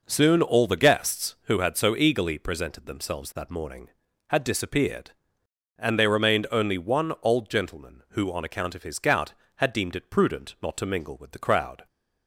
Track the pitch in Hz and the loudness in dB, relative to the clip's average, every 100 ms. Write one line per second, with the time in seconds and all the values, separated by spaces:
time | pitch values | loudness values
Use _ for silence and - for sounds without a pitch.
0 | - - 151 170 156 120 113 90 143 113 | -4 4 6 6 6 4 4 6 6 4
1 | - - - - - 104 90 - 107 110 | 0 -6 -8 -10 -2 0 0 2 0 4
2 | 156 117 85 76 - 85 80 - - 69 | 2 2 -2 -4 -6 -4 -6 -8 -16 -12
3 | - 76 71 - 71 87 76 64 62 _ | -8 -8 -8 -12 -8 -8 -8 -12 -20 _
4 | _ _ _ 151 127 - - 143 127 62 | _ _ _ -2 0 -4 -2 0 0 -4
5 | - _ _ _ _ _ _ _ 110 110 | -16 _ _ _ _ _ _ _ -2 2
6 | 107 107 110 107 107 117 107 95 87 139 | 2 4 4 2 0 0 0 -2 0 -2
7 | 160 - 113 123 104 113 90 78 67 65 | -2 -2 0 0 0 -4 -4 -10 -20 -20
8 | _ 110 98 87 80 - 90 87 87 73 | _ -4 -2 -4 -6 -6 -6 -6 -12 -2
9 | 147 113 73 - _ _ 135 117 90 85 | 0 0 -2 -12 _ _ -2 0 -4 -6
10 | _ 196 175 73 67 - 82 - 98 95 | _ 0 0 -2 -12 -8 -8 -6 -4 -4
11 | 76 67 71 - - 101 65 65 - _ | -6 -14 -16 -8 0 0 0 -14 -20 _
12 | _ _ | _ _